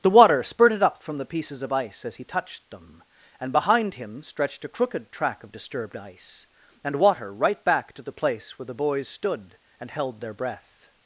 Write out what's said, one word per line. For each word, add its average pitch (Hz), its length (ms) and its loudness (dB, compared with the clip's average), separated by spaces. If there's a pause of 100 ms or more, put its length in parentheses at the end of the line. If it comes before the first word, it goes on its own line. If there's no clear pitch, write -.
The 190 80 4
water 190 320 10
spurted 220 400 4
up 180 220 0
from 151 140 -8
the 135 100 -6
pieces 147 340 -6
of 131 100 -6
ice 131 340 -4
as 117 100 -8
he - 80 -14
touched - 480 -8
them, 82 320 -20 (360)
and 131 120 -6
behind 196 440 2
him 117 280 -12
stretched - 420 -4
a 139 40 -10
crooked 233 420 -4
track 131 320 -4
of 107 80 -18
disturbed 113 440 -8
ice 98 520 -10 (360)
and 143 120 -4
water 143 360 2
right 151 320 -2
back 156 320 0
to - 80 -18
the 123 120 -12
place - 440 -4
where 131 80 -10
the 120 100 -10
boys 139 340 -2
stood 123 500 -6 (240)
and 123 80 -12
held 131 320 -6
their 110 140 -10
breath. - 540 -10 (160)